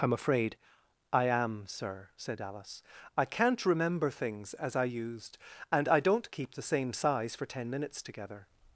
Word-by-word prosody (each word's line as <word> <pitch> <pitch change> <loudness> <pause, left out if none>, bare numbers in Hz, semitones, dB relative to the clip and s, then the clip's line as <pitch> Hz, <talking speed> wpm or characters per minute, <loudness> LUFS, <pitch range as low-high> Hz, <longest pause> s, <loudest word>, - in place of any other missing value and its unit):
"I'm 125 -3 +4
afraid, 120 -3 +2 0.6
I 125 - +6
am, 120 -4 +1
sir," 95 0 -7
said 115 -3 -7
Alice. 100 0 -10 0.3
"I - - +4
can't 240 +1 +3
remember 165 -2 +3
things 105 -5 -6
as 130 - -5
I 130 -1 +4
used 115 -2 -6 0.3
and 145 +2 +4
I 160 - +8
don't 200 +9 +3
keep 135 -5 -7
the - - -8
same 135 -5 0
size 115 -4 +1
for - - -5
ten 125 -2 -7
minutes 140 +3 -4
together!" 100 -1 -12
125 Hz, 170 wpm, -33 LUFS, 110-145 Hz, 0.6 s, I